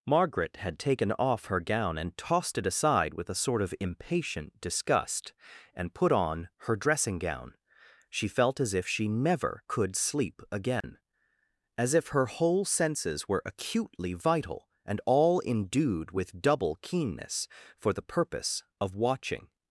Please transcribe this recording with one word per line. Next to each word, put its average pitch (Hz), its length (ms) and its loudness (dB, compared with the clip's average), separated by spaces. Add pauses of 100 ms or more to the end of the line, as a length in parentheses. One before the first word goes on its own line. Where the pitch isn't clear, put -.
Margaret 139 520 2
had 90 220 -6
taken 123 340 2
off 123 320 0
her 95 140 0
gown 92 380 0
and 85 200 -6
tossed - 400 0
it 104 80 -2
aside 95 480 2
with - 160 -6
a 92 60 -4
sort 120 260 0
of 92 180 0
impatient 92 800 -4
disgust, - 760 -2 (420)
and 87 180 -4
put - 180 4
on 85 380 2 (120)
her 113 140 0
dressing 110 440 0
gown. 67 340 -4 (560)
She - 180 -4
felt 127 320 2
as 117 140 0
if 92 140 0
she 107 200 -2
never 127 600 0
could 95 280 0
sleep - 460 -2 (100)
again; 104 460 -4 (800)
as 123 160 2
if 160 140 4
her 135 180 4
whole 170 400 2
senses 147 600 0
were 98 180 2
acutely - 720 -6
vital, 156 520 -2 (160)
and 104 220 -4
all 160 360 6
endued 107 680 0
with 90 320 -4
double 101 400 2
keenness, - 680 -4 (300)
for 101 160 0
the - 80 -4
purpose - 600 -4 (160)
of 95 160 -2
watching. 120 540 -2 (220)